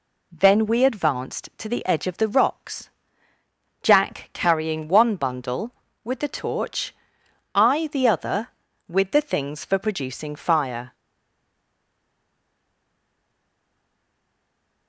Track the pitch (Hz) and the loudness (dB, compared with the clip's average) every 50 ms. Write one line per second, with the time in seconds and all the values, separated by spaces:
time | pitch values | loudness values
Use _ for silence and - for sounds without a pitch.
0 | _ _ _ _ _ _ - - 190 190 202 220 220 202 226 240 254 269 226 196 | _ _ _ _ _ _ -2 4 4 6 6 6 2 2 2 2 2 2 2 0
1 | - 151 135 127 127 - - - - - _ - - 214 226 - - - 170 147 | -2 -2 -2 -2 -6 -8 -10 -12 -14 -14 _ -12 -6 -4 -4 -4 0 -2 -2 0
2 | - 180 180 - 226 214 208 269 214 - - _ _ - - - - _ _ _ | -2 -6 -2 -2 -2 2 2 2 2 2 0 _ _ -14 -14 -14 -14 _ _ _
3 | _ _ _ _ _ _ _ _ _ _ _ _ _ _ _ _ - - 208 190 | _ _ _ _ _ _ _ _ _ _ _ _ _ _ _ _ 2 4 4 4
4 | 196 - - - - _ _ - - 175 165 156 160 160 156 156 156 151 175 208 | 4 -2 -8 -18 -20 _ _ -2 0 2 2 2 0 -2 -4 -4 -2 4 4 4
5 | 233 240 208 156 139 127 127 127 120 127 123 147 208 247 _ _ _ _ _ _ | 4 4 2 0 -2 -4 -4 -4 -6 -4 -4 -4 -6 -8 _ _ _ _ _ _
6 | _ 220 262 240 302 - - - - 127 127 170 - - - - - - _ _ | _ -8 -4 -4 -4 -6 -6 -6 -6 -4 -4 -4 -6 -6 -6 -8 -8 -8 _ _
7 | _ _ _ _ _ _ _ _ _ _ _ 196 214 240 277 320 330 302 - 269 | _ _ _ _ _ _ _ _ _ _ _ 2 2 2 2 0 -2 -2 -2 2
8 | 254 233 180 - - 117 135 196 233 _ _ _ _ _ _ _ _ - 165 185 | 2 2 2 2 -2 -4 -4 -4 -4 _ _ _ _ _ _ _ _ -2 0 0
9 | 196 190 - 294 294 _ - 151 139 143 151 - - _ 196 185 - 214 190 - | 0 2 2 0 2 _ -2 -2 -2 -4 -8 -10 -4 _ -2 0 0 -4 -4 -2
10 | 139 131 - - - 147 151 - - - 165 156 139 131 123 117 123 123 _ _ | -6 -6 -6 -8 -8 -8 -8 -6 0 2 2 2 2 -2 -6 -6 -8 -10 _ _
11 | _ _ _ _ _ _ _ _ _ _ _ _ _ _ _ _ _ _ _ _ | _ _ _ _ _ _ _ _ _ _ _ _ _ _ _ _ _ _ _ _
12 | _ _ _ _ _ _ _ _ _ _ _ _ _ _ _ _ _ _ _ _ | _ _ _ _ _ _ _ _ _ _ _ _ _ _ _ _ _ _ _ _
13 | _ _ _ _ _ _ _ _ _ _ _ _ _ _ _ _ _ _ _ _ | _ _ _ _ _ _ _ _ _ _ _ _ _ _ _ _ _ _ _ _
14 | _ _ _ _ _ _ _ _ _ _ _ _ _ _ _ _ _ | _ _ _ _ _ _ _ _ _ _ _ _ _ _ _ _ _